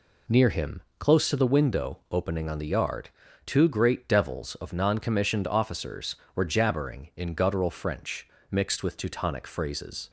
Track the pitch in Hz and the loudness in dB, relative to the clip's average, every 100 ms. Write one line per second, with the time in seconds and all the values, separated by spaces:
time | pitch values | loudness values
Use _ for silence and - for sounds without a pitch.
0 | _ _ - 117 127 82 76 71 - _ | _ _ 2 4 6 2 -4 -6 -14 _
1 | - 156 - 131 127 139 147 82 67 78 | 4 4 4 2 4 4 4 0 -4 -8
2 | _ 90 90 82 80 76 76 101 80 57 | _ -4 -2 -4 -4 -4 -2 0 0 -4
3 | - _ - - - 135 160 107 120 127 | -10 _ -20 -20 -2 2 4 4 2 2
4 | - 104 73 65 57 - - 87 98 110 | 2 2 2 -6 -10 -10 -6 0 0 0
5 | 113 104 101 107 92 107 107 - - 50 | 0 0 2 0 0 0 -2 -6 -8 -10
6 | - - _ - 87 107 110 80 67 57 | -10 -12 _ -4 0 2 2 0 -6 -10
7 | 78 - 87 80 95 98 90 - 92 67 | -16 -8 -6 0 2 2 -2 -2 -6 -4
8 | - - - _ _ 95 98 - 92 - | -10 -12 -14 _ _ -2 0 -2 -4 -4
9 | 92 - 85 69 - - 76 73 - - | -8 -4 -4 -4 -8 -4 -4 -4 -10 -14
10 | - | -14